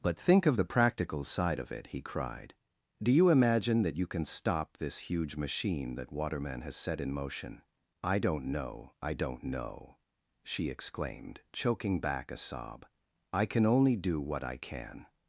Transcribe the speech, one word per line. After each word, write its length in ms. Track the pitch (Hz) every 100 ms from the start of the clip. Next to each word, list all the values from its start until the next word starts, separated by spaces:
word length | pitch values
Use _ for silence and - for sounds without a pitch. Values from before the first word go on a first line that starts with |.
"But 160 | 90 82
think 300 | - 190 170
of 100 | 120
the 160 | 87
practical 540 | 123 120 - 87 76 71
side 340 | - 87 65
of 140 | 62
it!" 140 | 55 -
he 120 | 69
cried. 540 | - - 64 55 52 - _ _ _ _
"Do 80 | 107
you 160 | 139 180
imagine 540 | 143 120 117 113 117
that 160 | 92 73
you 100 | 90
can 160 | 87
stop 540 | 80 - - 82 78 -
this 320 | 76 - -
huge 260 | 87 78 73
machine 600 | 73 - 107 80 64 64
that 160 | 65
Waterman 500 | 73 76 76 71 64
has 140 | 73 -
set 240 | - 78
in 100 | 67
motion?" 520 | 69 69 - 58 55 _ _ _ _
"I 160 | 92 98
don't 280 | 104 76 65
know, 480 | 71 62 57 64 _
I 120 | 73
don't 300 | 73 73 60
know!" 540 | 65 65 57 50 - _ _ _ _ _
she 280 | - - 78
exclaimed, 720 | 64 - - 69 55 50 - _
choking 480 | - 123 113 104 90
back 320 | 71 67 -
a 60 | 60
sob. 480 | - 62 57 55 - _ _ _ _
"I 120 | 92 107
can 200 | 120 110
only 320 | 127 135 113
do 240 | 90 80
what 220 | 71 73
I 120 | 64 65
can. 500 | - 64 55 - - _